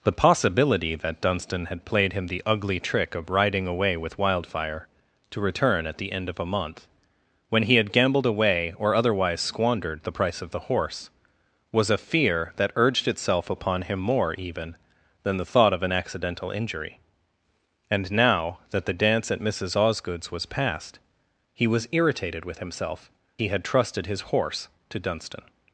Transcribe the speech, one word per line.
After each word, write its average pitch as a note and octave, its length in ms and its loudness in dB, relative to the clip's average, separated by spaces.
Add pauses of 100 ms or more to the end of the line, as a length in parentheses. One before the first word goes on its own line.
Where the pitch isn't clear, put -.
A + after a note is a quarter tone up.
The G2+ 80 4
possibility G#2 840 4
that D#2+ 260 -6
Dunstan F2+ 440 0
had E2+ 200 -8
played G2 280 2
him F#2+ 120 -2
the F2+ 180 -6
ugly G2+ 360 0
trick - 340 -2
of E2 160 -6
riding F#2+ 380 2
away F2+ 300 0
with D#2+ 200 -6
Wildfire, E2 720 -2 (420)
to - 120 -6
return G2 440 2
at D#2 140 -8
the F#2+ 120 -8
end F#2+ 160 -6
of F2+ 120 -6
a F#2 60 -2
month, F2+ 420 -6 (640)
when A2 140 4
he A2+ 120 -2
had G#2+ 160 0
gambled C3+ 340 2
away G2+ 520 2
or G#2 180 0
otherwise G2 460 2
squandered G2 600 -2
the - 100 -6
price F2+ 300 -2
of E2+ 120 -10
the - 160 -8
horse, G2 420 -4 (640)
was G#2+ 160 2
a G#2 80 4
fear F2+ 580 0
that G2+ 200 0
urged B2 320 2
itself F#2+ 420 0
upon F#2 320 -2
him F#2+ 180 -4
more, G2 360 0
even, E2 420 -8 (460)
than G2 120 0
the F2+ 100 -2
thought G#2+ 280 6
of F2 80 -2
an F#2 100 0
accidental F2+ 580 -4
injury; G2 500 -6 (880)
and G2 200 0
now G2+ 500 2 (100)
that F#2+ 160 -2
the F#2 80 -2
dance G#2+ 360 2
at F#2+ 120 -2
Missus G2+ 340 -4
Osgood's G2+ 560 0
was E2+ 140 -6
past, A#2 520 -6 (560)
he A#2 140 2
was A2+ 240 0
irritated F#2 540 0
with F2 140 -8
himself F2 500 -8 (260)
he A2 120 -2
had F#2+ 160 0
trusted G#2+ 440 0
his G2+ 120 -4
horse - 480 -2 (220)
to G#2+ 100 -6
Dunstan. F2 460 -8 (280)